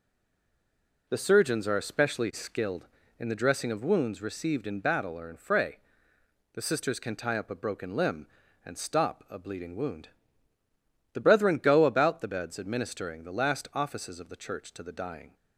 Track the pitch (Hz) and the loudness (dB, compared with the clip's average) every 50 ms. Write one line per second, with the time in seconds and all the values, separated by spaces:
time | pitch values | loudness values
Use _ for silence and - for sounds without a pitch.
0 | _ _ _ _ _ _ _ _ _ _ _ _ _ _ _ _ _ _ _ _ | _ _ _ _ _ _ _ _ _ _ _ _ _ _ _ _ _ _ _ _
1 | _ _ 127 117 - - 196 208 185 135 120 110 98 104 104 101 - - - - | _ _ -4 -4 4 6 8 8 8 6 2 0 0 0 0 0 -2 -2 2 2
2 | 147 139 - - 120 101 - - - - _ - 113 101 92 82 - _ _ _ | 2 2 2 -2 -2 -4 -4 -8 -12 -6 _ -2 -2 -2 -4 -8 -10 _ _ _
3 | _ _ _ _ 120 113 110 104 117 135 135 - - 123 110 101 117 160 208 185 | _ _ _ _ -6 -6 -2 2 2 2 2 2 -2 -4 -4 -4 0 2 2 2
4 | 135 113 101 85 101 107 - - - 165 151 127 104 107 101 101 - 143 170 151 | 2 0 -2 -6 -8 -8 -8 -4 -2 -2 -2 -2 -4 -6 -6 -2 -2 0 0 0
5 | 104 90 82 85 85 82 82 - - - 202 202 107 78 - _ _ _ _ _ | -2 -6 -8 -8 -10 -12 -14 -16 -2 0 2 2 2 0 -6 _ _ _ _ _
6 | _ _ _ _ _ _ _ _ _ _ _ 117 - - 165 143 - 139 120 - | _ _ _ _ _ _ _ _ _ _ _ -8 -4 -2 -4 -2 -2 -4 -4 -4
7 | - 120 107 - - 120 113 107 98 - 101 90 - 110 98 - 95 90 95 131 | -4 -8 -8 -4 -4 -2 -2 -2 -4 -6 -10 -6 -4 -4 -4 -4 -6 -6 -2 0
8 | 180 151 90 78 76 _ _ _ _ _ _ _ _ 92 90 - - - - 156 | 0 0 -2 -4 -12 _ _ _ _ _ _ _ _ -14 -12 -10 -10 -2 0 0
9 | 160 98 - _ - _ - 98 92 98 98 92 87 85 87 101 143 139 90 78 | 0 0 -2 _ -16 _ -14 -12 -8 -8 -8 -6 -6 -8 -6 -4 -4 -4 -6 -8
10 | 78 - _ _ _ _ _ _ _ _ _ _ _ _ _ _ _ _ _ _ | -14 -20 _ _ _ _ _ _ _ _ _ _ _ _ _ _ _ _ _ _
11 | _ _ _ 123 113 165 208 214 208 196 165 123 - 143 143 156 160 135 107 127 | _ _ _ 4 8 8 8 8 6 2 2 4 6 6 8 8 8 6 6 6
12 | 143 165 160 - - 101 98 92 85 82 - - 92 95 117 123 117 - - - | 4 4 2 -2 -8 -6 -4 -4 -6 -6 -8 -10 -6 -4 -2 -4 -4 -4 -6 -8
13 | 98 85 80 80 82 90 90 110 131 143 143 - - - - 135 143 139 - 104 | -8 -8 -8 -10 -12 -8 -2 0 0 0 0 -2 -6 -8 -4 -4 -4 -4 -4 -10
14 | - - 90 85 85 - 92 _ - - 98 78 - - _ - 87 87 82 - | -10 -10 -12 -12 -12 -14 -14 _ -8 -8 -8 -8 -8 -14 _ -12 -12 -12 -8 -8
15 | 92 90 82 76 71 73 _ _ _ _ _ | -8 -8 -8 -12 -16 -20 _ _ _ _ _